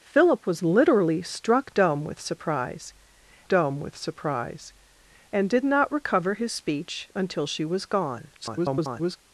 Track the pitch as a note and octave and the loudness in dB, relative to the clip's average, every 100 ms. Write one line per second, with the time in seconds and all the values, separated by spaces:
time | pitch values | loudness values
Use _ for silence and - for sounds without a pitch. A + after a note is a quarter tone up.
0 | - C#4 F4 C#4+ - E3+ E3+ G3 E4 A3+ | 2 6 6 4 0 0 2 4 6 6
1 | E3 E3 F3 - - B3 - - F#3 D3 | 4 0 -4 -8 0 0 2 2 2 2
2 | D#3 - - D#3+ - D3 B2 - - - | -6 -10 -8 -6 -4 -2 -4 -8 -16 -20
3 | _ _ _ - _ F#3 D3 C#3 D#3 - | _ _ _ -20 _ 2 2 -2 -8 -8
4 | - - D#3 C3 B2+ - - _ _ _ | -10 -6 -4 -4 -6 -10 -18 _ _ _
5 | _ - _ G#3 G3 B3 C4+ C#4 - D4 | _ -20 _ -2 2 2 2 2 2 -2
6 | - F#3+ F3 G#3 A#3 - - D3 E3 - | 0 0 0 -4 -6 -4 -4 -4 -6 -12
7 | - G3 F#3 - D3 - D#3 F#3 - G3+ | -10 -6 -4 -4 -4 -4 -4 -4 -2 -2
8 | D#3 A#2 - _ - - E3+ C3+ D3+ A#2+ | -2 -6 -12 _ -10 -4 -2 -2 -2 -4
9 | E3+ - _ | -6 -6 _